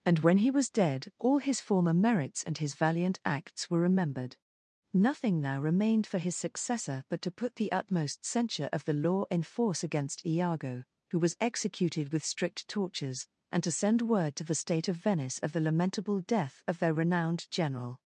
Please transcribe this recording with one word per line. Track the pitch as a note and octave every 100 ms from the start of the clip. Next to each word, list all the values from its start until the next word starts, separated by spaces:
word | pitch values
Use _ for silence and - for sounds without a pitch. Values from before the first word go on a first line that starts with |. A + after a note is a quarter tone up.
And | F#3 E3
when | E3 F#3+
he | A#3+
was | C4+ B3+
dead | - E3+ C3+ - _
all | B3 C#4+
his | C#4 B3
former | - F#3+ E3+
merits | E3 A3 G#3+ C3+ -
and | - D3+
his | D3+
valiant | - D#3+ E3 F3+ F#3
acts | - E3+ - - -
were | E3+
remembered. | F3 F#3+ D#3+ C3 B2+ - _ _ _ _ _
Nothing | F#3 A3+ D4 A3+ E3
now | C#3 C#3
remained | D3+ F3+ A3 A3 G#3
for | F#3+
his | F3
successor | - E3+ - - A#3 - C3+ -
but | E3+
to | F3+
put | - A#3+
the | - G#3
utmost | F#3 - F3 D3 -
censure | - A#3 A#3 - C#3+
of | D#3+
the | -
law | D3 D#3+ F#3+ G3+
in | F3
force | D#3 - A#3 E3
against | D#3+ D3+ C#3 -
Iago, | E3+ D#3+ F3+ D#3+ C3+ B2 - _ _
who | E3+
was | E3+ -
executed | A#3+ - G3+ - F3 - C#3+
with | D#3
strict | - - F3 - -
tortures; | G#3+ F#3 - C3+ C3 - _ _
and | -
to | E3
send | - G3+ A3+
word | A3+ A3 D#3 -
to |
the | D#3+
state | D#3 - E3 E3
of |
Venice | E3+ G#3+ F3 C3 -
of | D#3
the | E3
lamentable | D#3 D#3+ F#3 G#3+ G3 G3+
death | F3+ A3+ C3+ - -
of | E3+
their | E3+
renowned | D#3 E3 F3+ E3 E3+ -
general. | - D3+ C3 B2 B2+ _